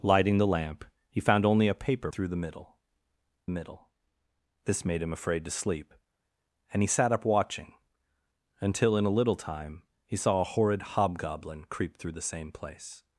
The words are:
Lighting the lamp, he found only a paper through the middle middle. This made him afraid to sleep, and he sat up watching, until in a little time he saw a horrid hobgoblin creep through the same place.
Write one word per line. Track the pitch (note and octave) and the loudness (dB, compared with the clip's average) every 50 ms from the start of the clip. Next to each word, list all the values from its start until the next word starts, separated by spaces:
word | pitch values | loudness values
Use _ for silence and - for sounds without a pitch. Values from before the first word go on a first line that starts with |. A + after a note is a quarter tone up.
| - | 6
Lighting | G2 F#2+ G2 F#2 G2+ G2+ G2+ | 6 6 6 6 6 4 4
the | G#2 | 4
lamp, | G2+ F#2 E2 D#2+ D#2 D2+ - - - _ _ _ _ | 4 2 0 0 -4 -8 -12 -16 -20 _ _ _ _
he | _ G#2 | _ 0
found | - - G#2 G#2 G2+ | 4 4 4 6 6
only | G#2 G#2+ G#2+ A2 | 4 6 6 4
a | G#2 F#2+ | 4 2
paper | - - - C3 B2 - - | -2 -2 -2 -2 -2 -2 -6
through | - - F#2+ | -4 -4 -4
the | F2+ F2+ | -2 -2
middle | F2 E2+ D#2+ D#2 - - - _ _ _ _ _ _ _ _ _ _ _ _ _ _ _ - | -4 -4 -6 -8 -14 -18 -18 _ _ _ _ _ _ _ _ _ _ _ _ _ _ _ -6
middle. | F2+ F2 E2 - - - _ _ _ _ _ _ _ _ _ _ _ _ _ _ _ _ _ | -6 -6 -6 -10 -16 -18 _ _ _ _ _ _ _ _ _ _ _ _ _ _ _ _ _
This | - G2+ - - | -4 -4 -2 -2
made | F#2 E2+ E2 | -2 -2 -2
him | E2 E2 | -2 -4
afraid | E2 - - F2+ E2+ E2 D#2+ | -6 -6 -2 -2 -2 -2 -4
to | D#2+ | -6
sleep, | - - - G#2 F2 D2+ D2+ _ _ _ _ _ _ _ _ _ _ _ _ _ _ _ _ _ | -10 -6 -4 -4 -4 -4 -6 _ _ _ _ _ _ _ _ _ _ _ _ _ _ _ _ _
and | - G#2 | 0 0
he | G#2 G2+ | 0 2
sat | - - B2+ A#2+ | 2 2 2 2
up | A#2 A2 - | 2 2 2
watching, | A2+ G#2 G#2 G2 - - - D2+ - - _ _ _ _ _ _ _ _ _ _ _ _ _ _ _ _ _ | 4 4 4 2 2 -4 -12 -12 -18 -20 _ _ _ _ _ _ _ _ _ _ _ _ _ _ _ _ _
until | G#2 G2 G2 - B2 A2+ G#2+ | -2 -2 2 2 2 2 4
in | G#2 G#2 | 2 2
a | G2+ G2 | 2 2
little | A2+ B2 A#2+ G2 | 2 2 2 0
time | - - - D#2 D2+ D2+ D2+ D#2 - _ _ _ _ _ | -2 -4 -10 -10 -8 -10 -12 -14 -16 _ _ _ _ _
he | _ - | _ -8
saw | F#2+ - A#2 F#2+ F#2+ | -2 0 2 2 2
a | F2+ - | 0 0
horrid | - A2+ A2 G#2 G#2 F#2+ | 2 2 2 2 2 -2
hobgoblin | - - - A2 G2+ F#2+ F2+ F2 - D2+ D#2 D2+ - D#2 D#2 D2+ D#2 _ | -4 -4 0 0 0 0 0 -4 -6 -6 -8 -8 -10 -12 -12 -12 -12 _
creep | - - G2 E2 _ - | -6 -6 -6 -6 _ -10
through | - E2+ | -10 -10
the | D#2 D#2+ | -10 -8
same | - - - E2 D#2 D#2 | -8 -8 -8 -8 -10 -12
place. | - - - D2 C#2+ - - - - - _ _ _ | -12 -12 -14 -14 -14 -16 -18 -18 -20 -20 _ _ _